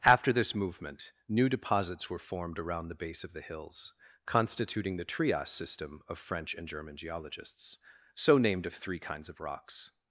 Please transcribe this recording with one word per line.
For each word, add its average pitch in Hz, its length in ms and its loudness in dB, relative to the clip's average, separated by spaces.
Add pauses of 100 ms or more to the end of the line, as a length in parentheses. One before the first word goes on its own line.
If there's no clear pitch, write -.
After 127 300 8
this 117 220 4
movement, 85 560 -6 (180)
new 117 180 6
deposits 101 600 0
were 87 160 -8
formed 85 320 -6
around 85 300 -4
the 85 80 -8
base 82 280 -6
of 85 100 -10
the 80 80 -8
hills, - 520 -10 (320)
constituting 110 720 0
the 87 80 -6
Trias 92 460 0
System - 580 -4
of 85 80 -6
French 82 380 -6
and 82 120 -8
German 78 300 -10
geologists, 82 800 -8 (380)
so 147 240 8
named 95 260 4
of 87 80 -4
three 90 240 -6
kinds 76 320 -8
of 80 100 -14
rocks. - 520 -8 (180)